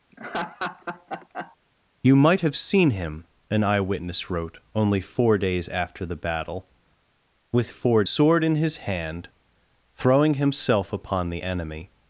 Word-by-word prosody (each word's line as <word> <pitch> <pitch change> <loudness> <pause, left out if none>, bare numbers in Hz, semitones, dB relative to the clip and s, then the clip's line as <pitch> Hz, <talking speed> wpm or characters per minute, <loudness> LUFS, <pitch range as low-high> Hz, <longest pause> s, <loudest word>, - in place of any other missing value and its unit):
"You 130 +1 +7
might 160 +7 +6
have 155 -4 0
seen 180 -5 +4
him," 85 -6 -7 0.3
an 105 0 +2
eyewitness 95 -3 -1
wrote, 85 -2 -6
only 105 -3 +1
four 110 +3 +2
days 90 -3 -2
after 90 +1 -5
the 90 0 -7
battle, 85 +3 -6 0.8
"with 120 -1 0
four 115 -4 +2
sword 160 - +4
in 160 0 +2
his 155 0 0
hand, 85 - -6 0.6
throwing 140 - +4
himself 140 -8 +1
upon 95 -3 -3
the 85 0 -7
enemy. 85 -1 -7
100 Hz, 125 wpm, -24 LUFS, 90-135 Hz, 0.8 s, You